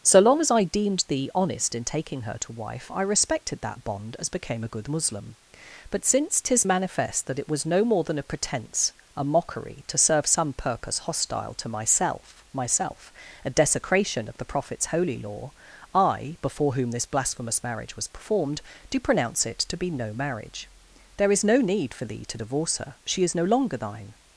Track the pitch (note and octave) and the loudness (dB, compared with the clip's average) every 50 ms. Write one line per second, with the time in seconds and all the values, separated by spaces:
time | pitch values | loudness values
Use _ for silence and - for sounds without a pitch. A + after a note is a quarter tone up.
0 | - - - F#3+ G3+ A#3 C#4 D#4+ D#4+ - A#3+ A3+ - D#3+ - G#3 G#3 G3+ G3 F3+ | 4 10 10 10 10 10 6 6 4 4 4 4 4 4 2 0 2 2 0 0
1 | - - D3+ C3+ C3+ - - F#3 F#3+ D#3+ A2 A2 - - - D#3 C3 - - D#3 | 0 0 0 -2 -2 -2 0 0 0 0 0 -2 -2 -2 -2 -4 -4 -2 -4 -4
2 | D#3+ - - C3+ A2 A2+ - - - - A#2 A#2 A2 G#2+ A#2 B2 - - - F3+ | -4 -4 -8 -8 -6 -8 -6 -8 -8 -8 -8 -8 -8 -8 -8 -10 -12 -8 -4 -4
3 | G3 G3 G#3 G#3 - - D#4+ D#4+ _ - - - - A2 G#2 - - A2+ G2+ G2+ | -2 2 2 2 2 2 0 -2 _ -6 -8 -6 -6 -8 -8 -6 -6 -6 -6 -6
4 | G#2 A2 A#2+ - - - - F#3 - - A#2+ A2+ A2+ A2+ - A2 G#2+ C#3 D3 D#3+ | -6 -10 -8 -8 -8 -6 -6 -6 -4 -4 -6 -4 -4 -6 -6 -8 -6 -4 -4 -2
5 | D#3 - A2 G2+ G#2+ A2+ A2 _ _ _ - - - - - - - - - G3 | -2 -2 -4 -4 -10 -12 -18 _ _ _ -20 -20 -20 -20 -20 -20 -8 -4 -4 -2
6 | - - - C4+ D4+ F#4 - - - - B3+ A#3 - F#3+ F#3 F#3 F#3+ F3+ - - | 0 2 2 2 2 2 -2 -2 0 2 2 2 4 4 2 2 0 -2 -2 -2
7 | B2 G#2+ - - - - C3+ C#3 - - D3+ C#3+ D3 D#3+ E3+ F#3+ A3 A#3+ A3 F3 | -4 -2 -4 -6 -4 -4 -4 -4 -2 -2 -2 -2 0 2 2 2 4 4 2 2
8 | D#3 - D#3+ C#3+ - - - - - - - B2 A2 - - - - D3+ - - | 2 0 -2 -4 -4 -6 -6 -6 -4 -4 -4 -6 -6 -6 -2 -2 -2 -2 -4 -8
9 | - _ - - C#3 C#3+ D3+ E3+ - - - - - - - C#3 - - - C#3+ | -20 _ -6 -4 -2 2 2 2 2 2 -10 -10 -10 -10 -12 -14 -12 -4 2 2
10 | - - D#3+ D3+ C#3+ - - - E3 D3 C3 - - C3+ A#2 - - - - - | 4 6 4 4 4 4 2 2 2 0 -2 -2 -2 -2 -2 -2 -4 -6 -6 -4
11 | - - - - - - A2+ G#2+ G#2 A2 A2 - - A#2 A2 G#2+ A2 - - - | -4 -4 -4 -4 -4 -2 -4 -6 -6 -6 -10 -8 -8 -6 -6 -2 0 2 2 4
12 | F#3 D#3 - - - - - - - _ - C3+ B2+ B2 - - F#3 - - - | 2 0 0 -4 -10 -20 -20 -20 -20 _ -6 -4 -2 0 0 0 0 -4 -6 -10
13 | - - - - - - - - - C#3+ C3 - D3+ - - B2 - - F#3 F#3+ | -18 -20 -20 -20 -20 -20 -20 -6 -6 2 4 4 4 4 2 -2 0 2 2 2
14 | G3+ - - - A2 A2 - - B2 - - C#3+ - - A#2+ - - - - E3+ | 2 2 -2 -4 -6 -6 -10 -10 -10 -4 -4 -4 -4 -4 -6 -6 -4 -2 0 0
15 | F3+ E3+ A#2 A#2 A2+ G#2 G#2 A2 A2+ C3+ - - - - - - - - - F#3 | 0 0 -2 -4 -8 -8 -8 -10 -10 -12 -14 -18 -20 -20 -20 -20 -20 0 4 4
16 | G3 D#3+ G#2+ G2+ A2+ C3+ E3+ - - C3+ - - D3+ C#3+ A#2+ C3+ B2+ A#2 A#2 A#2+ | 4 4 4 0 -4 -10 -8 -4 -4 -6 0 0 0 2 2 0 0 0 -2 -4
17 | - - - C#3 B2 - - - B2 A#2 - - - B2 A#2 A2 A#2 - - - | -4 -2 -2 -2 0 -2 -4 -6 -6 -4 -4 -4 -4 -4 -6 -6 -8 -10 -10 -10
18 | - - - - - - G#3+ G3+ D3+ C#3 D3+ - - - - - - - - C4 | -10 -10 -10 -16 -4 0 0 2 2 0 -2 -6 -8 -14 -20 -20 -10 -4 -4 -2
19 | - - B3+ E3+ B2 A2 - - - A2+ A#2+ - - - - E3+ F#3 F3+ D#3+ B2+ | 2 2 2 2 2 0 0 -2 -2 -2 -2 -4 -4 -4 -2 -4 -2 -2 -2 -2
20 | A#2 G#2+ G#2+ A#2 C#3 C#3+ B2+ G#2+ - - - - - - - - - - - - | -4 -4 -4 -4 -4 -4 -4 -6 -8 -12 -12 -14 -14 -16 -20 -20 -20 -20 -20 -20
21 | - - - - G3+ G3+ G3+ G3+ - G3+ A3+ C#4 B3 F3+ F#3+ A3 D3+ A#2 - - | -20 -20 0 2 4 4 4 4 6 6 6 6 6 4 2 0 0 -2 -4 -8
22 | B2+ G#2 G#2+ A2+ A2+ - - A2+ A2+ A2 C3 D3 E3 - - - - C#3+ - _ | -8 -8 -8 -10 -10 -10 -8 -8 -6 -2 -2 -2 0 -2 -2 -4 -6 -10 -12 _
23 | _ - - F#3+ F3+ E3 - E3+ E3+ F#3+ A3+ C4 C#4 G#3 C3+ A#2 - G#2 G#2 G#2+ | _ -4 0 0 0 2 2 0 2 4 4 4 4 0 -2 -4 -6 -6 -8 -10
24 | G2+ G2+ A2 - _ _ _ | -14 -16 -18 -20 _ _ _